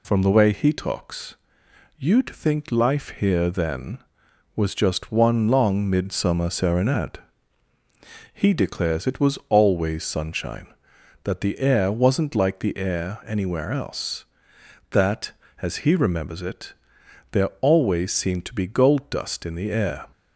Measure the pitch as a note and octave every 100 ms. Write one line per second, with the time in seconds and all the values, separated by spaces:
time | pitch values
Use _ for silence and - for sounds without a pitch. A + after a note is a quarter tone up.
0 | - G2 F#2+ G#2+ G#2+ G2+ D3 D3+ - A1+
1 | - - - - _ _ _ _ _ _
2 | C#3 A#3 C4 - - D3+ - A#2 A#2+ C#3+
3 | - - G2+ F2 F2 F#2 D#2+ C2 C2 B2+
4 | _ _ _ _ _ - G2+ - G2+ F#2
5 | - A2 A#2 A#2 A2 C3+ A2 G2 G2+ F#2
6 | F#2+ - F#2 E2+ E2+ - F2+ F2 G#2 C3+
7 | D#2 - _ _ _ _ _ _ _ _
8 | - - - - G3+ D#3+ F#2+ - E2+ D#2+
9 | B2+ - C#3+ C3+ _ G#2+ G#2 F2 D#2+ D#2
10 | - D#2 D#2 - - G#1+ G1+ _ _ _
11 | _ _ - F#2 G2+ - C3+ A#2+ F#2+ A2+
12 | B2+ C3 D3 G#2+ F#2+ - G#2+ - F#2+ F2
13 | E2+ G#2 - G#2+ F#2+ E2+ E2 C3+ - -
14 | - - - _ _ _ - - _ G#2+
15 | F#2+ G#2+ - _ _ - F2+ - D3 F3+
16 | A2+ E2+ D2+ E2+ F#2 - - - _ _
17 | - - _ G#2 F#2+ - C#3 E3 A#2 F2
18 | F#2+ - F#2+ F2+ - A2+ F#2 A#2 C3 C#3+
19 | - - - - F2 E2 G2+ G#2 G2 D2
20 | - _ _